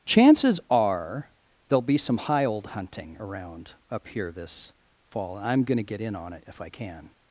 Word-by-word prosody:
Chances 260 - +7
are 120 +4 0 0.4
there'll 135 -2 +3
be 140 +4 +1
some 145 -5 -1
high 145 +3 0
old 105 -6 -3
hunting 95 -6 -12
around 90 -5 -13 0.2
up - - -9
here 85 - -7
this 85 -1 -8 0.4
Fall; 90 -1 -8
I'm 120 +6 0
going 130 0 -1
to 115 - -3
get 105 +1 -10
in 110 -2 -6
on 85 -2 -12
it 80 - -18
if - - -21
I - - -12
can." - - -14
110 Hz, 190 wpm, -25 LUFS, 90-135 Hz, 0.4 s, Chances